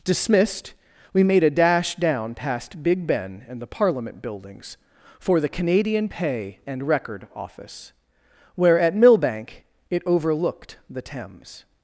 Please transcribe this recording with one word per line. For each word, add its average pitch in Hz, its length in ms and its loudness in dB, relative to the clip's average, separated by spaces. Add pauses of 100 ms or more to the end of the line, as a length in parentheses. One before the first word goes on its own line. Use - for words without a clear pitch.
Dismissed, - 680 0 (400)
we 190 100 4
made 190 200 4
a 151 80 4
dash 170 440 2
down 123 380 -2
past 123 480 -8
Big 175 240 0
Ben 101 420 -4
and 123 140 -12
the 117 60 -12
Parliament 127 540 -4
Buildings 101 560 -12 (420)
for 180 200 2
the 147 100 0
Canadian 214 600 0
Pay 120 580 -6
and 135 220 -8
Record 110 480 -4
Office, - 560 -14 (640)
where 175 240 4
at 170 160 2
Millbank 147 680 4 (260)
it 175 160 -2
overlooked 160 720 -2 (120)
the 127 120 -8
Thames. 98 640 -16 (180)